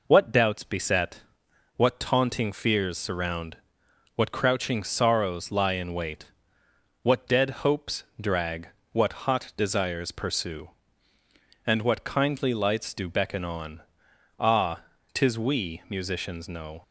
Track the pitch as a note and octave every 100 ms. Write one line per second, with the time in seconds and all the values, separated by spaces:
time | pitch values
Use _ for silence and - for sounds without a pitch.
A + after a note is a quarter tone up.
0 | _ E3+ F#3+ A#2+ A2+ G#2 - F#2+ - F#2+
1 | F2 - - _ _ _ _ - B2 -
2 | - B2+ B2+ - A2 - A#2 G#2+ F#2+ E2+
3 | - F2+ F2+ E2+ E2 - _ _ _ _
4 | _ - A2 - C3 B2+ - A#2 G2+ -
5 | A#2 A2+ G2 F2 - G2+ G2 F#2 F2 F2
6 | E2 D2+ - _ _ _ _ _ _ _
7 | A#2 B2+ - B2+ C3+ A#2+ C#3+ D3 - -
8 | - - G#2 F2+ E2+ E2 E2 _ _ A2+
9 | G#2+ - - B2+ - - G2+ G#2+ F2+ E2+
10 | E2+ - F#2 - F2+ D#2 D#2+ _ _ _
11 | _ _ _ _ _ _ - A2+ A2+ A2
12 | - C#3+ C#3 C#3 C3 A2+ G2+ A2 - -
13 | F2+ G2+ F#2+ F#2+ F2 E2 D#2 D#2 - _
14 | _ _ _ _ A2+ A2+ F2+ E2 - _
15 | _ - C3 A2+ A2+ C#3+ F2+ D#2+ - F#2+
16 | F2+ F2+ - E2+ E2 E2+ D#2 D#2+ _